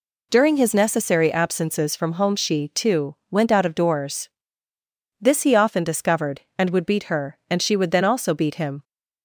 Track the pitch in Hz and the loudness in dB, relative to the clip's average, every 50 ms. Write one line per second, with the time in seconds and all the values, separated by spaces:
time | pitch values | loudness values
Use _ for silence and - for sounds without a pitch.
0 | _ _ _ _ _ _ - 233 277 311 302 277 254 214 - 202 208 220 - 226 | _ _ _ _ _ _ 2 4 4 4 4 2 2 2 2 2 0 2 0 -4
1 | - - 185 165 160 156 - 165 170 - - - 165 160 - - 151 147 - - | -2 0 2 2 2 2 2 0 -2 -2 -2 -6 -4 -4 -2 -2 -2 -4 -2 -4
2 | 170 160 165 180 202 202 202 196 - - 165 151 147 147 _ - - 226 185 156 | -4 -6 -2 -2 -2 -2 0 -2 -2 -2 -2 -4 -4 -6 _ -2 0 0 0 0
3 | 143 139 - _ _ _ 185 202 226 226 226 196 185 170 160 - 175 170 160 143 | -2 -4 -10 _ _ _ 0 0 2 4 2 2 2 0 0 0 0 0 0 -2
4 | 139 143 - - - _ _ _ _ _ _ _ _ _ _ _ _ _ _ _ | -4 -6 -8 -10 -12 _ _ _ _ _ _ _ _ _ _ _ _ _ _ _
5 | _ _ _ _ 202 247 294 - - 294 247 208 214 226 - 185 165 165 156 - | _ _ _ _ 2 2 2 4 2 4 4 4 2 2 0 -2 -2 -2 -4 -4
6 | - 190 165 160 160 143 139 - _ _ _ - 185 180 170 185 165 - 208 208 | 0 0 0 0 -2 -6 -6 -8 _ _ _ -2 -2 0 0 -2 0 0 -2 -2
7 | - - 170 151 139 139 - _ _ _ 175 175 - - 214 190 190 165 180 180 | -2 -4 -4 -4 -4 -8 -12 _ _ _ -4 -2 0 0 0 0 2 2 2 2
8 | 190 196 247 - - - 160 147 165 151 - - 160 143 139 143 _ _ _ _ | 2 2 0 0 -2 -4 -2 0 -2 -2 -2 -4 -6 -6 -6 -10 _ _ _ _
9 | _ _ _ _ | _ _ _ _